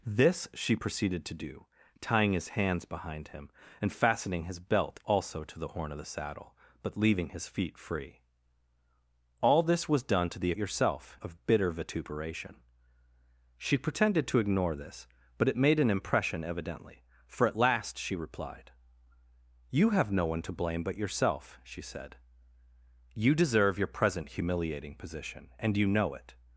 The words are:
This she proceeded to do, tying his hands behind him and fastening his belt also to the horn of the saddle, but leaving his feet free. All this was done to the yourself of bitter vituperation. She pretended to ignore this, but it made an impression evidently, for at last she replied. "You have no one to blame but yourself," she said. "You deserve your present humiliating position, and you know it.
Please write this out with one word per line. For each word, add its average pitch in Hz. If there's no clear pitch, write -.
This 123
she -
proceeded 90
to -
do, 78
tying 107
his 87
hands 92
behind 78
him 73
and 101
fastening 98
his 87
belt 90
also 92
to -
the 78
horn 78
of 73
the 73
saddle, -
but 98
leaving 104
his -
feet -
free. -
All 143
this 165
was 143
done 87
to 90
the 90
yourself 101
of 85
bitter 101
vituperation. 80
She -
pretended 175
to 123
ignore 95
this, -
but 123
it -
made 147
an 127
impression 98
evidently, 85
for -
at 104
last 117
she -
replied. -
"You 190
have 151
no 92
one 80
to -
blame 82
but 92
yourself," 98
she -
said. -
"You 117
deserve 110
your 98
present 92
humiliating 82
position, -
and 107
you 104
know 98
it. -